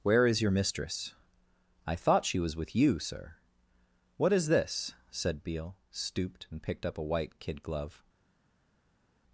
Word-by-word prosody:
"Where 115 +4 +7
is 115 -2 +4
your 110 - +4
mistress?" 100 0 0 0.7
"I - - -2
thought - - +4
she 95 - +1
was 85 -3 -2
with 80 -1 -7
you, - - +6
sir." - - -8 0.8
"What 200 - +4
is 180 -5 +4
this?" 165 - +2 0.2
said 75 +5 -2
Beale, 85 +2 -7
stooped 95 0 -4
and 80 0 -11
picked - - -4
up - - -6
a 80 - -4
white 80 0 -2
kid 75 -2 -8
glove. 75 -2 -7
85 Hz, 155 wpm, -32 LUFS, 80-100 Hz, 0.8 s, Where